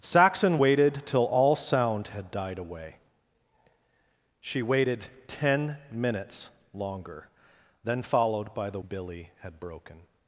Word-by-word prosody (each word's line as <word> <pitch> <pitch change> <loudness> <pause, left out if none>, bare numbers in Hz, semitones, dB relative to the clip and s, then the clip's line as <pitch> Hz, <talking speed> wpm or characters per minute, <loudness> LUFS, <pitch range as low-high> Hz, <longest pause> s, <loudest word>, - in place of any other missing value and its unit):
Saxon 185 -1 +5
waited 140 +1 +4
till 125 -4 +2
all 135 +5 +4
sound 115 -8 0
had 100 -3 -12
died 95 -2 -6
away. 85 -3 -12 1.4
She 130 - -4
waited 125 -3 0 0.2
ten 150 +1 0
minutes 115 -4 -5 0.2
longer, 95 -2 -10 0.5
then 120 +2 -3
followed 110 -2 0
by 100 -2 -5
the 100 -1 -8
Billy 90 -3 -11
had 85 -4 -16
broken. 80 -2 -15
110 Hz, 115 wpm, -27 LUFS, 95-135 Hz, 1.4 s, Saxon